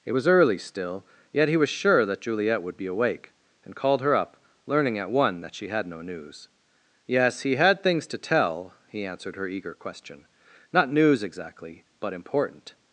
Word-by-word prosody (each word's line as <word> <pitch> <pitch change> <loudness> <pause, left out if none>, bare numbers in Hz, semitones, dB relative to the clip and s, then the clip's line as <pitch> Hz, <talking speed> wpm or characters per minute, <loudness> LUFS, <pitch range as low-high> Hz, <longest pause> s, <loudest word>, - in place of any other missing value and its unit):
It - - -5
was 130 +5 -1
early 180 -1 +6
still, 95 0 -8 0.3
yet 150 +1 +3
he 165 - +3
was 145 -4 +3
sure 195 - +4
that 100 -1 -5
Juliet 110 -2 -1
would 90 0 -9
be 95 - -8
awake, 90 - -2 0.3
and - - -17
called 135 -1 +1
her 145 0 +3
up, - - -1 0.3
learning 140 -6 +1
at 100 -2 -6
one 135 -11 +2
that 85 - -14
she - - -9
had - - -3
no 80 -2 -12
news. 85 -4 -13 0.6
Yes, 125 0 +2
he 135 -1 0
had 190 +3 +5
things 175 -5 +2
to - - -7
tell, 90 - 0
he 105 -1 -8
answered 90 0 -9
her 95 0 -6
eager 95 0 -8
question. 70 +1 -14 0.5
"Not 125 - +4
news 150 -5 +5
exactly, 85 -3 -12 0.2
but 105 -3 -6
important." 90 -1 -5
110 Hz, 190 wpm, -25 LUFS, 90-145 Hz, 0.6 s, early